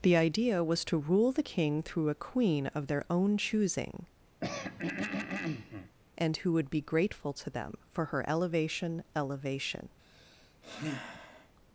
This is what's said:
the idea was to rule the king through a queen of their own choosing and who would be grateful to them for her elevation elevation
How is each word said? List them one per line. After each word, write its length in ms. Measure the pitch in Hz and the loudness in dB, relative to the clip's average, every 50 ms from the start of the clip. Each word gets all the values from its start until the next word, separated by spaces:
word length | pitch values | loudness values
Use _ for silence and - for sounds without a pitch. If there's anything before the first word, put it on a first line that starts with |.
the 160 | - 185 175 | 8 8 8
idea 460 | 165 165 165 151 208 240 247 208 175 170 | 8 6 4 4 2 2 2 4 2 2
was 200 | 156 165 165 - | 2 0 0 2
to 120 | - 185 | 0 0
rule 340 | 156 143 147 185 202 226 254 | 0 4 4 4 6 6 6
the 120 | 262 - | 4 2
king 420 | 294 - - - 156 147 147 156 160 | -2 0 0 2 2 2 2 0 -2
through 260 | - - 170 156 151 | -2 -2 0 0 0
a 60 | 151 | 0
queen 520 | - - - - 247 247 196 156 143 135 | -2 -8 -4 0 2 4 4 4 2 0
of 200 | 135 - 151 139 | -2 -2 -4 -2
their 160 | - 147 143 - - | 0 -2 -2 0 0
own 280 | 170 175 190 202 208 | 2 2 4 4 2
choosing 680 | 202 - - - 214 208 180 - - - - - - - - _ _ - _ _ _ - - - - - - - - 165 175 - 190 202 - - 202 214 - 196 196 185 165 147 117 - - 113 101 90 - - - - - _ | 2 0 0 2 2 2 2 0 -2 -4 -4 -8 -12 -14 -16 _ _ -20 _ _ _ -6 -6 -6 -6 -8 -8 -8 -6 -6 -6 -4 -4 -6 -4 -4 -6 -6 -6 -6 -4 -4 -4 -4 -6 -8 -12 -14 -14 -14 -14 -20 -20 -20 -20 _
and 180 | - 170 160 156 | -2 0 0 0
who 140 | - - 185 | 0 0 2
would 180 | 165 165 147 139 | 2 2 0 0
be 120 | - 151 | -2 -4
grateful 520 | 143 - 160 160 175 - - - - 147 139 | -2 0 2 2 2 2 -2 -4 -6 -6 -6
to 160 | - - 151 | -6 -10 -8
them 240 | - 120 - - - - - | -6 -6 -8 -8 -10 -14 -18
for 200 | _ _ - 160 | _ _ -4 -2
her 220 | - - 139 - - | 0 -2 -2 0 0
elevation 760 | 156 165 180 175 165 165 156 156 - - 180 170 165 165 - - - | 0 0 0 0 0 0 0 0 -2 -4 -4 -4 -4 -6 -8 -6 -4
elevation 760 | 156 143 135 139 135 135 135 135 135 - - - - - - - - - - - - - - - - - - - - - - - - 143 156 139 113 - - - - - - - - - - - - - - | -4 -2 -2 -4 -4 -4 -4 -4 -4 -4 -6 -6 -8 -10 -14 -18 -20 -20 -20 -20 -20 -20 -20 -20 -20 -20 -20 -20 -20 -18 -16 -12 -8 -6 -6 -6 -6 -8 -12 -14 -16 -18 -20 -20 -20 -20 -20 -20 -20 -20 -20